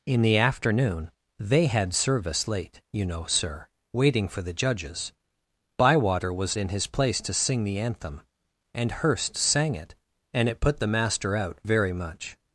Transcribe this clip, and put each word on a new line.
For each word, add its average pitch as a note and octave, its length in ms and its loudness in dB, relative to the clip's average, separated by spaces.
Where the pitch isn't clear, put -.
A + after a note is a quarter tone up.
"In B2 160 2
the A2 160 6
afternoon A2 720 0
they C3+ 280 4
had G2+ 260 2
service G2 540 0
late, G2 340 -6
you G#2 140 -2
know, E2+ 200 -4
sir, - 420 -2
waiting A#2 340 4
for G2 140 -6
the F2 120 -6
judges F2 600 -4
Bywater G#2+ 540 4
was F#2 260 -2
in F#2+ 120 -2
his G2 160 -4
place C3 360 0
to - 120 -8
sing B2 300 0
the G2 160 -2
anthem, G#2 420 -6
and A#2 180 -2
Hurst - 440 -2
sang D3 400 0
it, - 200 -14
and A#2 140 2
it A2+ 120 -4
put D3 200 2
the A2 80 0
master G#2+ 480 0
out G2 280 -4
very G#2 280 2
much." F2 440 -8